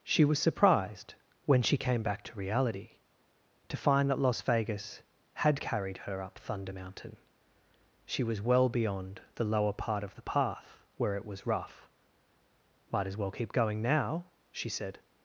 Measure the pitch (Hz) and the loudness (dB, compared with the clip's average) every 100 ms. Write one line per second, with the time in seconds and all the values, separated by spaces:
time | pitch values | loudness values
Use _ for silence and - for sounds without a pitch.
0 | - - 147 151 165 - 196 127 95 110 | 0 4 4 4 2 4 6 6 0 -10
1 | - - _ _ - 127 117 139 127 120 | -18 -20 _ _ 4 4 4 0 2 0
2 | 107 98 - 107 95 113 127 98 101 _ | 0 -4 -6 -6 -2 0 0 -2 -10 _
3 | _ _ _ _ _ _ _ - - 139 | _ _ _ _ _ _ _ 0 4 4
4 | 139 131 131 117 - 117 110 101 - - | 4 2 2 2 2 2 2 -4 -6 -16
5 | _ _ _ - 156 143 - 110 98 95 | _ _ _ 0 0 0 -2 -4 -4 -6
6 | - 95 92 - - 101 98 92 92 98 | -6 -6 -6 -10 -6 -6 -6 -8 -10 -10
7 | - - _ _ _ _ _ _ _ _ | -14 -14 _ _ _ _ _ _ _ _
8 | - - 117 107 110 123 127 117 110 98 | -8 -2 -2 0 4 4 4 2 0 -2
9 | 95 98 - - 107 107 104 - - 104 | -8 -12 -16 -4 0 2 2 0 -4 -2
10 | 98 - - 143 123 95 - - _ - | -4 -10 -4 0 0 -4 -14 -20 _ -4
11 | 117 98 107 98 117 101 - - - _ | -2 -2 -6 -8 -2 -2 -4 -16 -20 _
12 | _ _ _ _ _ _ _ _ _ 110 | _ _ _ _ _ _ _ _ _ -2
13 | 98 101 98 - 113 127 110 107 117 147 | -2 -2 -4 -4 -2 0 0 0 0 2
14 | 110 165 180 _ _ - 110 - 98 - | 0 -4 -8 _ _ -10 -8 -6 -8 -10
15 | _ _ | _ _